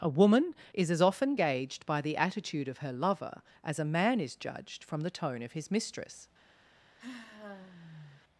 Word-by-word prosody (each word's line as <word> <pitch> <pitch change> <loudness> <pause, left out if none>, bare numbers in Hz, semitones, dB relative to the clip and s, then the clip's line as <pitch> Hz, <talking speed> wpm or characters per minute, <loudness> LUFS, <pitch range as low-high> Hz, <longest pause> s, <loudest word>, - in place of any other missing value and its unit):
A 165 - +2
woman 215 - +6 0.2
is 180 -4 0
as 175 0 +1
often 195 +10 +4
gauged 135 - -1
by 150 -1 0
the 150 0 -3
attitude 165 -7 -1
of 130 - -9
her 140 -3 -7
lover 185 +10 -2 0.2
as 160 -1 -4
a 155 - -1
man 195 +10 +3
is - - -6
judged - - -10
from 155 -1 -6
the 175 +3 -3
tone 140 -9 -5
of 120 0 -10
his 155 +3 -9
mistress. 220 +2 -4
165 Hz, 165 wpm, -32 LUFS, 150-200 Hz, 0.2 s, woman